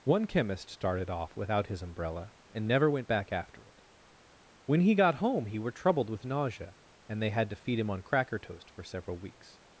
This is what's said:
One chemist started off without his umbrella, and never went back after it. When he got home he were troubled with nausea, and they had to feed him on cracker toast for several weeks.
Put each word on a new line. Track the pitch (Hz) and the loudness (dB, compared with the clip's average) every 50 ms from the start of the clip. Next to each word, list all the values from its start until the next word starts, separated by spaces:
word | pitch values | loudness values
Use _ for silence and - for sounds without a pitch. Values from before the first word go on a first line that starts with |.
| _ | _
One | 131 160 214 220 | 4 4 4 2
chemist | - - 180 120 101 95 90 - - | 2 2 0 2 2 -2 -6 -6 -14
started | - - - 92 92 92 92 90 | -10 -2 0 0 0 0 -2 -4
off | 90 85 82 - - | -4 -6 -6 -6 -6
without | 113 104 92 107 104 101 | -8 -4 0 0 0 0
his | - 101 85 90 | -2 -6 -8 -8
umbrella, | 87 85 87 85 82 80 85 85 - - - - - | -10 -6 -4 -4 -4 -4 -6 -10 -12 -16 -20 -20 -10
and | - 113 107 | -8 -6 0
never | 110 120 135 151 151 | 2 4 4 4 4
went | 143 135 120 | 2 0 0
back | - 113 101 98 - | 0 0 0 0 -2
after | 98 90 - - - - - | -4 -4 -4 -6 -14 -20 -20
it. | - - - - - - - - - - - - - - - - - - - - | -20 -20 -20 -20 -20 -20 -20 -20 -20 -20 -20 -20 -20 -20 -20 -20 -20 -20 -12 0
When | - 143 165 | 2 4 6
he | 180 208 220 | 6 6 6
got | 196 196 175 156 131 | 6 6 4 4 2
home | 196 240 269 180 120 | 0 0 0 0 -2
he | 104 107 107 | -2 -4 -4
were | 110 123 | -4 -4
troubled | - - - 185 180 151 117 104 | -6 2 2 2 4 4 2 0
with | 110 104 - | -2 -6 -6
nausea, | 127 135 143 147 127 107 - - 92 - - - - - - - | -4 -2 -2 -2 -2 -4 -6 -12 -14 -14 -20 -20 -20 -20 -20 -10
and | - 107 107 | -8 -4 0
they | 110 107 | 0 0
had | 101 113 113 104 | 2 2 0 0
to | 104 | -2
feed | - - - 123 | -8 -2 -2 0
him | 113 110 104 | 0 0 0
on | 98 92 | -2 -4
cracker | 92 - - 135 127 - 117 104 | -2 0 0 0 0 0 -4 -8
toast | - - - 90 - - | -8 -10 -14 -14 -14 -18
for | - - 87 | -16 -16 -14
several | - - 92 87 - 90 | -10 -10 -8 -6 -6 -8
weeks. | 87 95 95 - - - - - - - - - - | -8 -10 -14 -14 -16 -20 -20 -20 -20 -20 -20 -20 -20